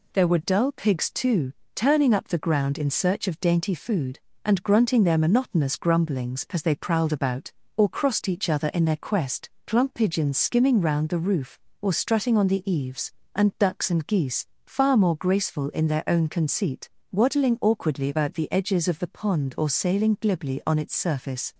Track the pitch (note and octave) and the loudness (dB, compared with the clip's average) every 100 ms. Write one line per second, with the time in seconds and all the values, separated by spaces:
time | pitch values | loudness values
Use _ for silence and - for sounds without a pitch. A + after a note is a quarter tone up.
0 | _ G3 F3 E3+ - F#3+ C4+ - G#3+ F3 | _ 0 2 2 2 0 0 0 0 0
1 | - - B3+ G#3 C3 - - - B3 D4+ | -4 -4 0 0 -2 -8 -16 -2 2 4
2 | C#4 G#3 - D#3+ E3+ D3 C#3 C#3 D3 - | 4 2 0 -4 0 0 0 0 -2 0
3 | F3+ G3+ - D#3+ F3 E3+ F#3 F3 - G3+ | 0 0 -4 -2 0 2 0 -4 -2 -2
4 | C3 C3 _ - - G3 - G#3 A#3+ B3 | -2 -6 _ -8 -2 0 4 2 4 4
5 | F3+ D#3+ D#3+ A3+ B3+ E3 C#3 - E3+ E3 | 4 4 4 2 0 -2 -2 -2 0 2
6 | D#3+ C3 B2 B2+ - E3+ E3+ D3 - E3 | 0 -2 -4 -6 -6 -4 -2 -2 0 0
7 | D#3+ D3 C3+ B2+ - - - - G#3 - | 0 0 -2 -4 -10 -20 -8 0 0 0
8 | C#4 - - F3 - D3+ D3+ F3 D#3+ D#3 | -2 -2 -4 -4 -2 0 0 0 0 0
9 | - G3 C3+ - - - - A3+ C4+ - | -2 -2 -2 -8 -12 -20 -2 0 0 0
10 | G#3+ D#3+ D3 C#3+ - A#3+ C4 A#3+ D#3+ D3 | -2 0 -2 -2 -2 2 4 4 2 0
11 | D#3 E3+ F3 F3+ C3 - - - G3+ F3 | -2 -2 0 -2 -4 -14 -20 -6 -4 -4
12 | - A3 B3 A3 F#3+ F#3+ G3 E3 C3 C3 | 0 -2 2 2 2 0 0 -2 -4 -8
13 | - - - - G#3 _ F#3+ - - E3+ | -12 -14 -10 0 0 _ 0 0 -2 -2
14 | - G#3 C3+ - - _ _ - C#4 B3 | 0 0 0 -4 -10 _ _ 0 2 4
15 | F#3 D#3 F3+ G3 - - C#3 D#3+ D#3 D#3 | 2 0 0 0 -2 -4 -4 -2 0 0
16 | - E3+ D#3+ - D#3 - E3+ C3 - - | 0 0 0 -2 -2 -2 -4 -4 -12 -20
17 | _ F#3+ B3+ C#4+ C4 A#3 G#3 A3+ D#3+ C#3 | _ 0 0 2 0 2 0 0 -2 -2
18 | C3+ D3 D3 - D#3+ F#3 F#3+ F3+ E3 D#3+ | -2 0 -2 -2 -2 -2 0 0 0 -2
19 | F3+ - G#3 E3 C3+ - D3+ - F3+ G3 | -6 -4 -2 0 -2 -2 -2 0 0 0
20 | G#3+ G#3 G#3+ F3+ C3+ C3+ - D#3 D#3+ - | 0 0 0 -2 -2 -4 0 -2 -2 -4
21 | F3+ C3+ - B2+ - | -2 -2 -4 -8 -8